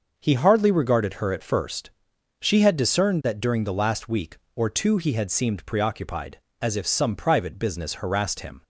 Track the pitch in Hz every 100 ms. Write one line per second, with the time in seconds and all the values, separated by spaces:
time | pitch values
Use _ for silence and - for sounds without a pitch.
0 | _ _ - 127 170 220 208 175 127 120
1 | 101 92 101 90 - 110 76 - - _
2 | _ _ _ _ - 208 208 160 120 -
3 | 202 180 123 107 120 117 104 95 107 107
4 | - 113 80 - _ - 110 - 208 214
5 | 160 113 101 - 120 101 - 107 107 -
6 | - 85 76 - _ _ 117 104 90 -
7 | 131 98 - 143 87 98 113 87 78 -
8 | 95 98 101 - 69 62